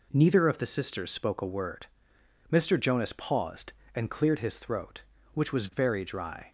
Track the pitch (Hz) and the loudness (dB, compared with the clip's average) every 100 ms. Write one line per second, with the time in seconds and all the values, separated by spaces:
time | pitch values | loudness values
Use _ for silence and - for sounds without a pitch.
0 | _ 139 160 185 165 - 117 - 139 - | _ 6 6 8 4 2 -2 -2 -4 -6
1 | 87 - 107 95 95 95 92 - - _ | -4 -2 -2 -2 -4 -4 -6 -8 -18 _
2 | _ _ _ _ _ 165 - 160 131 123 | _ _ _ _ _ 0 2 2 2 0
3 | 107 - - 135 82 - - - - - | -2 -6 -2 -2 -2 -8 -16 -18 -10 -6
4 | 113 - 156 156 113 - - 107 85 - | -6 0 2 2 -2 -6 -6 -6 -6 -18
5 | - _ _ - 151 131 98 - 127 104 | -20 _ _ -4 -2 -2 -2 0 0 0
6 | 92 98 85 - - | -4 -6 -6 -10 -14